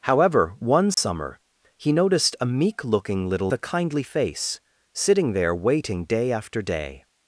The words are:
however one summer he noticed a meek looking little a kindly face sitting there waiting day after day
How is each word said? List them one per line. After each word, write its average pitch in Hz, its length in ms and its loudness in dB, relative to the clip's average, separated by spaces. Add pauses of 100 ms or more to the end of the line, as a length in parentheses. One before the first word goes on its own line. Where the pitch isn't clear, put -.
however 131 580 2
one 160 320 2
summer 80 480 -4 (380)
he 151 140 0
noticed 175 480 2
a 127 60 0
meek 135 380 0
looking 101 440 0
little 95 260 0
a - 60 -2
kindly 160 440 -4
face - 580 -4 (320)
sitting 190 400 2
there 87 220 2
waiting 98 500 -2
day 117 280 -2
after 110 280 -6
day 76 440 -6 (220)